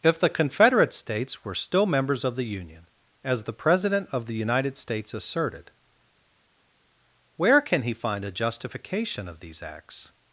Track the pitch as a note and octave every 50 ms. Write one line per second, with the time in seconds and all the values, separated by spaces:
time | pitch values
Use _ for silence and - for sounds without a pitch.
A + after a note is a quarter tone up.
0 | - E3 E3 - - D#3+ - - D3+ C#3 - - G#3 B3 C4 A3+ E3 - - -
1 | - - G#2+ G#2+ B2+ - - - _ G#2 F2+ - - - - F#3 G#3 G3+ D#3 C3+
2 | C3+ C3+ C#3 A#2+ C#3 B2+ A#2+ B2+ B2+ A2+ G#2 F#2+ F2 D#2+ D#2 E2 E2 _ _ _
3 | _ _ _ _ - C3+ B2+ A2+ G#2+ - A2 - - D3+ F3 F#3 F#3 G3+ G3 G3+
4 | F#3+ - - B2 A#2 A2+ A2+ A2 G#2+ A2 B2 C3 C3+ C#3 C3+ - - - A2+ A2
5 | G#2 - - G#2+ - - - E3 D#3+ B2 - D#2 - - _ _ _ _ _ _
6 | _ _ _ _ _ _ _ _ _ _ _ _ _ _ _ _ _ _ _ _
7 | _ _ _ _ _ _ _ - E3 G#3 C4+ D4 C#4+ - F#3 D3 A2 A#2+ A2+ -
8 | - A2+ G#2 G2+ G2+ G2+ F2+ - A2+ A#2 - - - A#2 - - - - F#3 G#3
9 | A#3 - - - G2 F2+ E2 D#2+ E2+ E2 D#2+ - E2+ D#2 D#2 D#2 _ - - -
10 | - - _ _ _ _